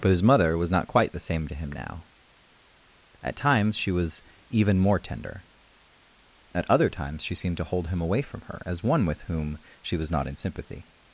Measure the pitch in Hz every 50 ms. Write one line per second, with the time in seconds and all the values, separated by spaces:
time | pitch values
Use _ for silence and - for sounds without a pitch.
0 | - 98 92 87 92 117 139 120 87 80 82 82 87 82 90 90 62 - - 120
1 | 110 - - 82 - - 85 80 78 - 73 73 78 71 71 65 - - - 82
2 | - _ - _ _ _ - _ _ _ _ _ _ _ _ _ _ _ _ _
3 | _ _ - - - - - - - 143 139 110 101 107 104 - - 101 90 87
4 | 87 80 - - - - - - - - - 110 104 101 98 92 92 101 101 87
5 | - - - 55 55 50 - 95 - _ _ - _ _ _ _ _ _ _ _
6 | _ _ _ _ _ _ _ _ _ _ - 90 - - 117 147 160 98 - -
7 | 73 69 76 80 - - 90 - - 92 85 - 85 - - 90 87 80 95 87
8 | 82 82 98 127 139 - - 95 - - 87 85 - 90 90 85 - 113 151 160
9 | 104 80 73 - - - 85 80 76 76 76 76 - - - - - - 90 82
10 | 80 76 82 71 69 67 71 - - 95 - - - - - - - _ _ _
11 | _ _